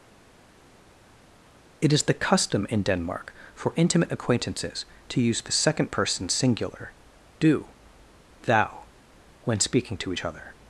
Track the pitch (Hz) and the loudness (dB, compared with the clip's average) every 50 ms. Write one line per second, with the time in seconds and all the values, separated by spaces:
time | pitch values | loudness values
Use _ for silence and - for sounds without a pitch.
0 | _ - - - - - - - - - - - - - - - - - - - | _ -20 -20 -20 -20 -20 -20 -20 -20 -20 -20 -20 -20 -20 -20 -20 -20 -20 -20 -20
1 | - - - - - - - - - - - - - - - - - 143 151 139 | -20 -20 -20 -20 -20 -20 -20 -20 -20 -20 -20 -20 -20 -20 -6 0 2 2 2 2
2 | - - - - - - 196 190 - - - 113 101 - 117 104 95 107 95 90 | 2 0 0 0 2 2 2 2 2 0 -2 -2 0 0 0 0 2 2 0 0
3 | 85 82 - - - - - - - - - - - 120 - - 165 180 - 170 | -2 -4 -6 -8 -10 -14 -20 -20 -20 -20 -18 -4 -4 -2 2 2 2 4 4 2
4 | 165 - - - - - 123 117 - - 90 - - 80 - - - - - - | 2 0 -2 -6 0 0 0 0 0 -6 -6 -6 -8 -8 -8 -10 -12 -12 -18 -20
5 | - - - 135 120 117 107 - - - - - - 156 151 - 147 - - - | -16 -4 -2 0 2 2 0 -2 -4 -2 -2 2 2 2 2 0 -2 -2 -2 -2
6 | 98 - - - 98 87 - - - 127 113 - 101 92 - - - - - - | -2 -2 -2 -4 -4 -4 -2 2 2 2 2 2 -2 -8 -8 -12 -16 -16 -16 -20
7 | - - - - - - - - 160 160 143 - 98 - - - - - - - | -20 -20 -20 -20 -20 -20 -4 2 4 4 4 4 0 -10 -20 -20 -20 -20 -20 -20
8 | - - - - - - - - - - 117 110 101 - - - - - - - | -20 -20 -20 -20 -20 -20 -20 -8 0 4 4 4 4 2 -4 -14 -20 -20 -20 -20
9 | - - - - - - - - - 123 113 101 - - - 127 - - - 87 | -20 -20 -20 -20 -20 -20 -20 -8 -4 -2 0 0 0 2 0 0 0 0 -10 -8
10 | - 98 90 - - 85 78 - - - - - - | -6 -6 -6 -6 -6 -8 -8 -10 -18 -18 -20 -20 -20